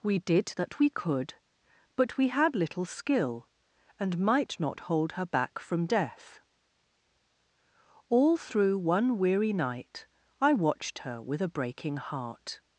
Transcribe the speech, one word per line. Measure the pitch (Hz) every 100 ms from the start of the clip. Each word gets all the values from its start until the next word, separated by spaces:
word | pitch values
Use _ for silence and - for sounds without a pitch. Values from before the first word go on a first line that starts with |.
We | 208 196
did | - 170 - -
that | - -
we | 294
could, | - 170 135 131 - _ _ _ _ _ -
but | 254 -
we | 262
had | - 226 247
little | 160 - 180
skill, | - - 185 135 117 - _ _ _ _ _
and | 196 175
might | 196 262 269 -
not | 147 -
hold | - 160 160
her | - 180
back | 135 127 -
from | - 170 170
death. | 226 131 - - - _ _ _ _ _ _ _ _ _ _ _ _ _ _ _ - _
All | 240 294 330
through | - 214 196 196
one | 165 180 247 220
weary | 185 190 220
night | 196 131 123 - - - _ _ _
I | 277
watched | 269 156 - - -
her | 139 120
with | 117 147
a | 185
breaking | 156 123 - 156 143
heart. | - 143 120 - - - _